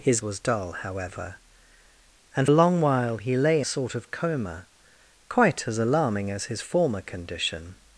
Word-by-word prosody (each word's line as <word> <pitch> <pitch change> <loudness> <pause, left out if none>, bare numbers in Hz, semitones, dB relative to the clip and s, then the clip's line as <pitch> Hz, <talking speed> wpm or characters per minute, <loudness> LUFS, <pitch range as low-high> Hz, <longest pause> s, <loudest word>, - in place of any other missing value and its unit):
His 125 -4 +4
was 105 -2 -6
dull, 105 -7 -2
however, 95 0 -8 1.0
and 135 +1 +3
a - - -2
long 170 +3 +6
while 125 -6 +2
he 125 +4 -1
lay 155 +3 +4
a - - -1
sort 125 -2 -3
of 120 - -8
coma, 110 - -4 0.6
quite - - +3
as 110 -1 -3
alarming 115 -5 +1
as 100 0 -5
his 115 -3 -6
former 165 - +1
condition. 85 -1 -6
115 Hz, 160 wpm, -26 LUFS, 95-145 Hz, 1.0 s, long